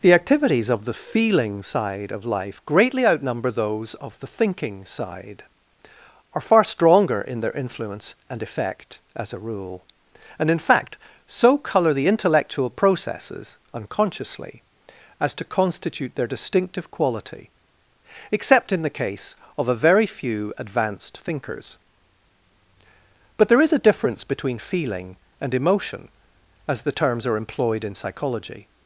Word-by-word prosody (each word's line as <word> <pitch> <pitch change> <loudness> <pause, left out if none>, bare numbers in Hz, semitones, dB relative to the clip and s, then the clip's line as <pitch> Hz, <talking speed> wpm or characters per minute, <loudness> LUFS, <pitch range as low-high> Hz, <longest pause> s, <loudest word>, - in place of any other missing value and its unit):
The 180 -2 +9
activities 175 - +4
of 115 -4 0
the 120 - -4
"feeling" 180 - +1
side 100 0 -4
of 105 - -8
life 100 -4 -5
greatly 245 - +4
outnumber 125 - +1
those 110 0 -3
of 140 - -14
the - - -12
"thinking" 135 - -3
side, 95 - -9 0.9
are - - -3
far 225 -1 +7
stronger 180 +1 +5
in 120 -3 -7
their 115 - -2
influence 115 -6 -8
and - - -9
effect, - - -6 0.2
as - - -6
a - - -9
rule, 95 -5 -9 0.6
and, 155 - +1
in 165 - +4
fact, 165 - +3 0.3
so 250 +2 +6
color 190 - +2
the 135 +2 0
intellectual 155 - +2
processes, 195 -3 -1 0.2
unconsciously, 165 - -4 0.6
as - - 0
to - - -5
constitute 175 -7 -2
their 120 - -1
distinctive 185 - -2
quality - - -4 0.8
except 245 +2 +5
in 185 -3 +1
the 155 - -1
case 100 -7 -6 0.2
of - - -2
a 125 - +2
very 175 - +6
few 110 - -5
advanced 105 -1 -4
thinkers. - - -8 1.6
But 215 - +5
there 235 +1 +8
is 320 +1 +4
a 285 - +1
difference 215 - +3
between 135 -2 -4
"feeling" 100 - -5 0.2
and 140 -2 -5
"emotion," 175 +10 0 0.6
as - - -2
the - - -1
terms 120 -1 0
are 110 - +1
employed 110 0 -3
in 105 -2 -6
psychology. - - -7
135 Hz, 140 wpm, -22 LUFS, -, 1.6 s, The